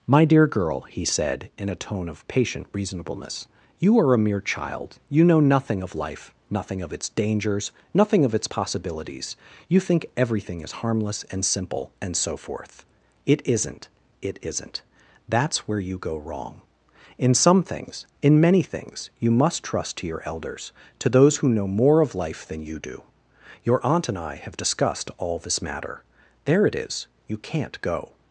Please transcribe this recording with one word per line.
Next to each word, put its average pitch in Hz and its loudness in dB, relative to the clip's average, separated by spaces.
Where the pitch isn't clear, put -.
"My 147 6
dear 156 6
girl," 80 -2
he - -8
said, 69 -4
in 101 -4
a 92 -4
tone 90 -6
of - -14
patient - -2
reasonableness, 85 -8
"you 220 4
are 135 6
a 107 4
mere 101 0
child. - -8
You 151 6
know 170 6
nothing 135 2
of 90 -10
life, 76 -8
nothing 98 -4
of 80 -8
its - -10
dangers, 104 -2
nothing 196 4
of 113 0
its 110 -2
possibilities. 82 -6
You 185 4
think - -2
everything 107 -2
is - -12
harmless 110 -2
and 95 -4
simple, 90 -4
and 87 -6
so 78 -4
forth. - -12
It 131 2
isn't. - -4
It 98 -8
isn't. - -10
That's 123 -2
where 104 -2
you 92 -6
go 80 -6
wrong. 71 -10
In 127 4
some 180 6
things, - -10
in 151 6
many 175 6
things, - -10
you 117 2
must 135 2
trust - -6
to 90 -8
your 80 -6
elders, 78 -10
to - 0
those 135 8
who 127 2
know 101 0
more 131 4
of 135 0
life 87 -6
than 80 -8
you 78 -10
do. 64 -12
Your 120 0
aunt 156 0
and 98 -4
I 78 -8
have - -12
discussed - -4
all 85 -4
this - -6
matter. 76 -10
There 185 4
it - 0
is. - -8
You 107 -6
can't - -8
go." 85 -4